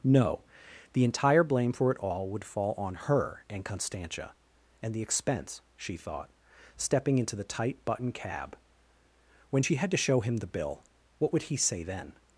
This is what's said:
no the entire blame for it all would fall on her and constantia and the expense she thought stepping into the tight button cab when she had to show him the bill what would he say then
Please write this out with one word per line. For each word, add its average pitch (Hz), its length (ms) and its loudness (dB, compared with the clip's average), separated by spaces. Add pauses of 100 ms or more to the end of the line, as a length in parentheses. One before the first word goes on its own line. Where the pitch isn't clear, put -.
no 131 380 6 (520)
the 127 100 4
entire 139 400 6
blame 123 300 2
for 127 180 2
it 127 80 -2
all 95 300 -4
would 101 160 -6
fall 101 320 -2
on 95 180 -4
her 123 540 0
and 98 160 -8
constantia - 680 -8 (480)
and 113 120 -4
the 110 80 -4
expense - 600 -2 (160)
she 90 200 -8
thought 73 340 -8 (440)
stepping 135 420 2
into 113 180 0
the 101 80 -6
tight 117 420 -4
button 120 260 -2
cab 76 460 -8 (920)
when 135 140 2
she 147 140 2
had 180 160 0
to - 60 2
show 127 240 4
him 117 160 -2
the 98 100 -6
bill 76 360 -6 (360)
what 151 140 2
would 156 100 2
he 143 140 -4
say 90 260 -2
then 85 300 -8 (240)